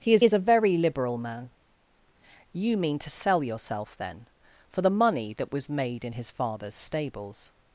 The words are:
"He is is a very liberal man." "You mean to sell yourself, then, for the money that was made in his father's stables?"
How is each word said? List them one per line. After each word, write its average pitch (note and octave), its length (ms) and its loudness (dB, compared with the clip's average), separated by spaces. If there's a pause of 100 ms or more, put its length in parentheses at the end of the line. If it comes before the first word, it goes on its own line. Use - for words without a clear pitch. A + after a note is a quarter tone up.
"He A3+ 100 6
is A3 100 8
is G#3 100 6
a G#3 80 4
very G#3+ 360 4
liberal C3+ 420 0
man." A#2+ 320 -8 (1000)
"You A3 240 -2
mean D#3 220 0
to - 100 -10
sell F3+ 360 2
yourself, A2 520 -6
then, G2+ 300 -10 (460)
for F#3 100 -2
the F#3 80 6
money F#3 480 0
that - 140 -6
was C#3 180 -4
made B2+ 340 -4
in A#2 100 -8
his A#2 180 -6
father's G#2+ 420 -6
stables?" A2+ 760 -6 (220)